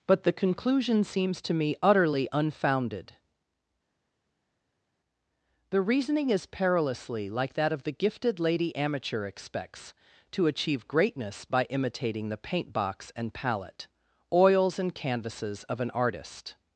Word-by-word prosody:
But 190 -1 +5
the 175 - +4
conclusion 225 +5 +2
seems 185 -2 -2
to 180 - -1
me 150 -3 +1
utterly 170 -10 +5
unfounded. 135 -7 -1 2.6
The 195 +1 +3
reasoning 275 +5 +1
is 195 -5 +1
perilously 130 - -1
like 130 +4 -3
that 155 0 +1
of 145 -4 -4
the 155 - -3
gifted 210 - -1
lady 165 0 +1
amateur 140 -7 -2
expects 100 - -10 0.4
to 180 -5 +2
achieve 145 -4 -1
greatness 155 - 0
by 130 -1 +2
imitating 120 -4 -3
the 110 - -5
paint 175 +10 -4
box 95 - -3
and 115 -1 -6
palette, 110 -8 -5 0.4
oils 190 +1 +6
and 180 -2 -2
canvases 115 -6 -5
of 125 0 -6
an 120 -1 -1
artist. 120 -1 -3
150 Hz, 130 wpm, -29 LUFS, 120-185 Hz, 2.6 s, oils